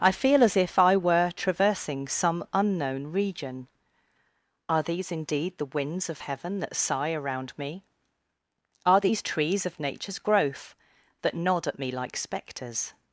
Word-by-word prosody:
I 185 Hz, -, +8 dB
feel 265 Hz, +6 st, +5 dB
as 210 Hz, -5 st, +5 dB
if 185 Hz, 0 st, +2 dB
I 185 Hz, +1 st, +8 dB
were 175 Hz, -1 st, +4 dB
traversing 180 Hz, -6 st, 0 dB
some 170 Hz, +5 st, +1 dB
unknown 150 Hz, -8 st, 0 dB
region. 150 Hz, -10 st, -3 dB, 1.0 s
Are 160 Hz, -1 st, +3 dB
these 170 Hz, +3 st, -4 dB
indeed 160 Hz, +2 st, -3 dB
the 150 Hz, -, -2 dB
winds 150 Hz, +6 st, -3 dB
of 160 Hz, -, -7 dB
heaven 175 Hz, +8 st, -5 dB
that -, -, -5 dB
sigh 145 Hz, +4 st, +1 dB
around 135 Hz, -4 st, -4 dB
me? 150 Hz, +6 st, -7 dB, 1.0 s
Are 190 Hz, +2 st, +8 dB
these 205 Hz, +2 st, +2 dB
trees 180 Hz, +5 st, 0 dB
of 180 Hz, -1 st, -5 dB
nature's 150 Hz, +6 st, -5 dB
growth, 200 Hz, -11 st, +1 dB, 0.5 s
that -, -, 0 dB
nod 175 Hz, 0 st, 0 dB
at -, -, -4 dB
me 130 Hz, -1 st, -2 dB
like 125 Hz, 0 st, -6 dB
spectres? 120 Hz, -3 st, -5 dB
170 Hz, 150 wpm, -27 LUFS, 140-190 Hz, 1.0 s, I